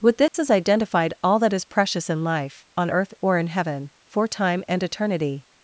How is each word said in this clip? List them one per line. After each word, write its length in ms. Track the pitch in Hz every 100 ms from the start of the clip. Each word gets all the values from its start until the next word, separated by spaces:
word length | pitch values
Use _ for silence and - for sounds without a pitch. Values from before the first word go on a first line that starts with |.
With 160 | 226 233
this 220 | 302 -
is 100 | 294
identified 640 | 202 175 214 214 180 165 -
all 140 | 180 214
that 160 | 220
is 100 | 190
precious 460 | - - 196 180 -
in 140 | 160
life, 420 | 165 160 135 - _
on 140 | - 175
earth 260 | 175 196 -
or 180 | 190 180
in 100 | 170
heaven, 440 | 180 165 139 143 _ _
for 220 | 214 220
time 360 | - 190 180 -
and 160 | 180
eternity. 680 | 180 - 214 175 151 139 - _